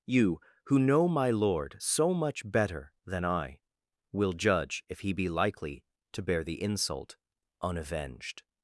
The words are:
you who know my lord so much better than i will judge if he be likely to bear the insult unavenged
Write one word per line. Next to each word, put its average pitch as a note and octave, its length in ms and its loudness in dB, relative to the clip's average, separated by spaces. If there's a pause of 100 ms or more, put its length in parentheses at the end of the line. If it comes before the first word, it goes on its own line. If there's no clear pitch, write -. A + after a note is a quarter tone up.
you G#2+ 340 4 (260)
who C3+ 140 4
know C#3 280 4
my C#3 240 2
lord F#2+ 460 0
so E3+ 360 2
much D#3 360 -2
better F2+ 440 -2 (120)
than F2+ 180 -4
i D#2+ 360 -2 (520)
will F#2+ 220 0
judge E2+ 540 0
if F2+ 120 -12
he G2 120 -2
be F2+ 180 -2
likely E2 540 -4 (280)
to G#2+ 100 -8
bear F2 220 -2
the - 180 -6
insult F#2 540 -4 (460)
unavenged D#2 800 -6 (200)